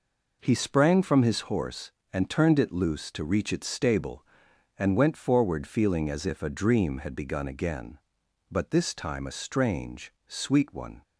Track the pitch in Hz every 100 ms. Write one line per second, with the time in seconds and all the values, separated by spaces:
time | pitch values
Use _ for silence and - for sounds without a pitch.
0 | _ _ _ _ - 120 - 139 151 190
1 | 185 139 117 101 - 98 64 - - _
2 | _ - 92 - 160 147 120 90 90 76
3 | - - 76 104 - 82 - - 127 104
4 | 67 60 _ _ _ _ _ - 98 98
5 | 151 - - 123 107 80 71 - 104 85
6 | 76 73 76 - 78 71 101 120 85 67
7 | 76 65 69 76 69 69 87 71 58 -
8 | _ _ _ _ _ 90 - 165 175 -
9 | 80 69 67 - - 139 123 80 62 60
10 | - _ _ - - 143 139 131 117 60
11 | _